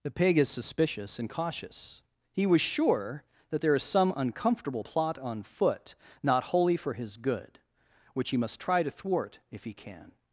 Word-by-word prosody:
The 145 - -5
pig 180 -1 +4
is 140 -5 +6
suspicious 120 -4 -2
and 115 -2 -4
cautious; 165 +4 -7 0.3
he 195 - 0
was 170 -5 +6
sure 150 - +1 0.3
that 155 - -2
there 150 -2 +5
is 135 - 0
some 190 -1 +4
uncomfortable 135 - -1
plot 160 +7 -2
on 120 -5 -6
foot, - - -1 0.3
not 125 0 +3
wholly 175 -1 +3
for - - -4
his 110 -4 -8
good, 120 -1 -4 0.6
which 130 -1 -2
he - - 0
must 115 -2 -2
try 180 -1 +3
to 145 - -3
thwart 185 +4 -3
if - - -14
he - - -8
can. - - -17
150 Hz, 180 wpm, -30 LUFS, 125-175 Hz, 0.6 s, is